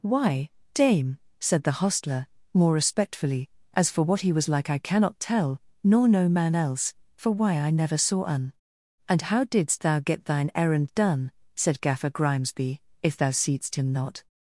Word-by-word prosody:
"Why, 205 - 0 0.2
dame," 165 - +3 0.2
said 175 -6 +1
the 150 - +1
hostler, 140 -6 -1 0.3
more 170 -3 +5
respectfully, 150 -5 0 0.2
"as 180 -3 +3
for 165 - 0
what 190 +5 +1
he 190 -1 +1
was 155 -2 0
like 145 0 -1
I 145 -1 0
cannot 200 +5 +1
tell, 155 -13 -1 0.2
nor 225 +5 +6
no 190 -5 +5
man 170 -1 +2
else, 145 -6 -1 0.2
for 230 - -1
why 210 -2 +1
I 145 +1 -1
never 160 0 +1
saw 190 +5 +2
un." 135 -3 -4 0.5
"And 180 -4 +2
how 230 - +1
didst 210 - +1
thou 155 -2 +2
get 160 +3 -3
thine 145 -1 -1
errand 155 -4 +1
done," 160 -12 0 0.2
said 155 -6 0
Gaffer 145 0 -1
Grimesby, 135 -2 -2 0.2
"if 160 -4 0
thou 140 -3 +1
seedst 135 +1 0
him 135 -2 -1
not?" 135 0 -5
155 Hz, 175 wpm, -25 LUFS, 140-190 Hz, 0.5 s, nor